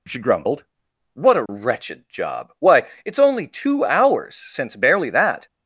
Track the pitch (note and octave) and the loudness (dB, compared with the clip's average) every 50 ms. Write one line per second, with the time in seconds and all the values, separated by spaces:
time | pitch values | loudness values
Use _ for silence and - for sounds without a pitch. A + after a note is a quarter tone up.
0 | _ - - B2+ A2 B2 G2+ E2+ C#2 G#2+ C#3+ - _ _ _ _ _ _ _ _ | _ -14 -14 -4 0 0 0 2 0 -4 -4 -4 _ _ _ _ _ _ _ _
1 | _ _ _ B2 D#3+ C4 A#3+ E3 A2+ G2+ G2+ G2+ G#2 B2 A2+ - - - D#2+ - | _ _ _ 2 2 2 4 4 0 -6 -10 -6 -4 -4 -4 -4 -6 -14 -14 -16
2 | _ _ - - F2 D2+ B1+ A#1 A#1+ _ _ _ - F#3+ E3 B2+ - - - - | _ _ -8 -6 -6 -6 -6 -8 -12 _ _ _ 4 6 6 6 4 0 -20 -14
3 | _ G#3+ G#3 C#4 C#4 C#4 C4+ A#3 D#3+ - - - - C#4 C#4+ C#4 - G#2 C#3 F#3 | _ -6 2 2 2 2 2 -2 -8 -8 -10 -6 -4 -4 -2 -2 -2 0 2 2
4 | B3 C#4 G3 A#2 - - - - - - - - C3 A2 - G2+ F#2+ C3+ F3+ G3+ | 2 2 2 0 -4 -10 -14 -12 -12 -10 -8 -8 -8 -8 -4 0 2 2 2 2
5 | E3 A#2 F2 C#3 G#3 F#3+ G2 - - _ _ _ _ | -2 0 0 0 2 0 -2 -6 -12 _ _ _ _